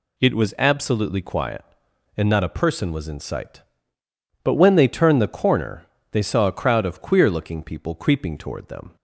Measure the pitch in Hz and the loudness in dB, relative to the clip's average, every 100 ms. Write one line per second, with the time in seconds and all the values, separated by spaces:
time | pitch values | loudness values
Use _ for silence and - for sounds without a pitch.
0 | _ _ 127 113 104 - 139 143 - 117 | _ _ 0 2 -2 0 0 0 -2 -2
1 | 104 92 - 85 62 50 _ _ _ _ | -2 -4 -4 -6 -6 -10 _ _ _ _
2 | _ - 104 104 90 - 170 - 90 78 | _ -2 2 2 0 0 -2 -2 -6 -6
3 | 76 73 - 69 - - _ _ _ _ | -8 -12 -8 -8 -8 -18 _ _ _ _
4 | _ _ _ _ - 131 190 185 131 - | _ _ _ _ -2 4 6 6 4 4
5 | 165 143 104 - 202 120 60 50 _ _ | 4 4 2 0 0 0 -2 -12 _ _
6 | _ 110 101 127 98 - 135 117 95 - | _ -4 0 0 0 0 0 0 0 -6
7 | - 190 131 82 - 82 - 78 82 82 | 0 4 4 0 -6 -10 -8 -10 -8 -4
8 | - 143 85 73 - 50 - 50 90 _ | 0 0 -2 -8 -8 -10 -12 -16 -16 _